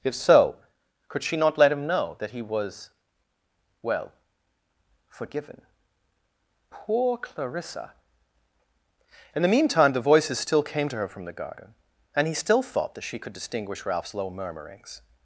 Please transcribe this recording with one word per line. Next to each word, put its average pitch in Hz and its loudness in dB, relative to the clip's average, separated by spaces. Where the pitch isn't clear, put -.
If 135 -2
so, 113 8
could - -8
she - -4
not 156 2
let 147 8
him 143 -4
know 135 -2
that 107 -6
he 120 -10
was, 104 -6
well, 107 -2
forgiven? - -10
Poor 247 -2
Clarissa! 139 -10
In 151 0
the 175 4
meantime 185 4
the 127 0
voices 147 4
still 151 0
came 147 -4
to 131 -8
her 104 -4
from 92 -14
the 85 -12
garden, - -14
and 147 0
he 160 -4
still 220 2
thought - -4
that - -12
she - -10
could 110 -12
distinguish 101 -8
Ralph's 90 -4
low 98 -4
murmurings. 90 -12